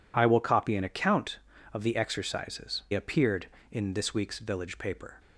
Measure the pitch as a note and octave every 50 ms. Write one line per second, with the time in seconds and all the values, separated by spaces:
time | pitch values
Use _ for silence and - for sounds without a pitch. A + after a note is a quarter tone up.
0 | _ _ - A#2+ A#2 A#2 A#2 A2+ - - A#2+ G#2+ - - G#2+ G2 F#2+ F#2 _ -
1 | - F#3+ G#3 C#3+ A2 - - - _ - - - - - - A2 G#2 A#2 A#2 A#2
2 | A2 - - G#2+ F#2+ - - F#2 F2+ - - - - - - - - _ G2+ F#2+
3 | - - - E3 C#3 A2+ G2 F2+ - - - - - _ - A#2 G#2 G2 F#2 G#2
4 | G2+ - - A2 G2+ - - - A2 G#2+ G2+ F#2 F2+ F2+ - - - G2+ F2 -
5 | - - - - _ _ _